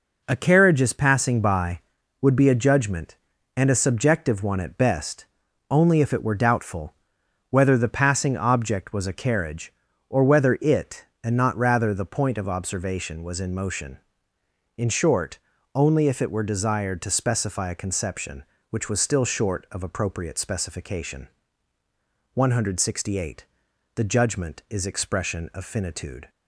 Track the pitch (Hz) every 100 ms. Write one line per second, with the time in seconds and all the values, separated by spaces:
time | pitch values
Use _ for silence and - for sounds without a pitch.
0 | _ _ - 127 - 180 196 139 127 -
1 | 143 135 - 120 104 95 87 87 _ _
2 | _ _ 135 127 139 123 135 139 104 87
3 | 80 _ _ _ _ - 131 123 139 117
4 | 147 160 - 101 104 95 82 - 127 80
5 | - - _ _ _ _ _ 143 170 160
6 | 139 127 110 101 117 120 - 85 78 _
7 | _ _ _ _ _ 131 139 131 117 -
8 | 139 135 147 117 117 127 113 101 - 104
9 | 95 90 131 110 80 78 - _ _ _
10 | _ 135 131 147 131 - 147 117 - -
11 | _ _ 120 120 127 98 123 120 110 98
12 | 92 - 135 107 98 90 87 95 95 92
13 | - 80 85 87 92 92 95 - 71 67
14 | _ _ _ _ _ _ _ - 120 -
15 | 170 110 76 - _ _ _ 135 147 156
16 | 151 127 123 104 104 101 110 107 98 92
17 | 101 - - 117 - - 92 87 95 -
18 | 101 - - 69 - _ _ 113 - 104
19 | - 143 123 - 104 87 _ 95 90 -
20 | 104 - 85 - - 92 - 90 - 90
21 | 78 67 65 _ _ _ _ _ _ _
22 | _ _ _ - 131 120 101 90 - -
23 | - 98 80 - _ _ _ _ _ -
24 | 104 120 120 98 82 - _ 101 95 -
25 | - 101 90 87 82 - 92 113 92 -
26 | 76 62 - _